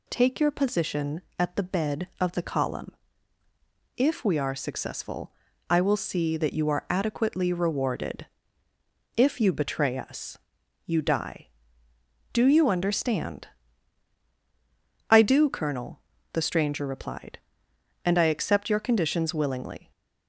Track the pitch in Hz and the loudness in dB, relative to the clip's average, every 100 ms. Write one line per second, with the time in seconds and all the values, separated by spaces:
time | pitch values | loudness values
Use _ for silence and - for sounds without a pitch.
0 | _ - 254 262 302 - 269 175 156 151 | _ 2 2 4 0 2 0 0 -2 -4
1 | 143 160 _ - 180 - 185 175 151 147 | -4 -6 _ -4 -2 -2 -2 -2 -2 -2
2 | 175 _ 180 175 - 156 135 - - _ | -6 _ -2 -2 -4 -2 -2 -4 -10 _
3 | _ _ _ _ _ _ _ _ _ - | _ _ _ _ _ _ _ _ _ 0
4 | 277 - 208 156 135 135 - - - - | 0 2 0 0 -2 -4 -6 -6 -6 -8
5 | - - - _ _ _ _ 175 190 208 | -8 -8 -8 _ _ _ _ 2 2 0
6 | - 180 165 160 160 151 151 147 - 180 | -2 -2 -2 0 -2 0 0 -2 -2 -2
7 | 214 - 220 185 180 175 170 147 131 123 | -2 -2 -2 0 -2 0 -2 0 -2 -2
8 | 71 - - _ _ _ _ _ _ _ | -6 -8 -12 _ _ _ _ _ _ _
9 | _ - 277 - 208 139 143 - 143 127 | _ 2 2 4 0 2 -4 0 -2 -2
10 | - - - - _ _ _ _ - 165 | -8 -10 -10 -12 _ _ _ _ -2 -2
11 | 151 139 - - - _ _ _ _ _ | 0 -2 -2 -10 -18 _ _ _ _ _
12 | _ _ _ 233 262 302 285 180 190 202 | _ _ _ 2 4 6 4 2 0 -2
13 | - 202 131 80 - _ _ _ _ _ | -2 -2 -4 -8 -16 _ _ _ _ _
14 | _ _ _ _ _ _ _ _ _ _ | _ _ _ _ _ _ _ _ _ _
15 | _ 220 214 269 302 - 151 135 123 - | _ 6 8 4 4 0 -4 -4 -6 -14
16 | _ _ _ - - 165 147 143 139 135 | _ _ _ -4 0 0 0 -2 -4 -6
17 | - 123 - - _ _ _ _ _ _ | -8 -10 -12 -18 _ _ _ _ _ _
18 | 175 175 160 156 - 208 - 214 - 226 | 0 2 2 0 0 0 2 -2 0 0
19 | 160 170 160 156 143 127 - - - _ | 0 0 -2 0 -2 -2 -8 -12 -16 _
20 | _ _ | _ _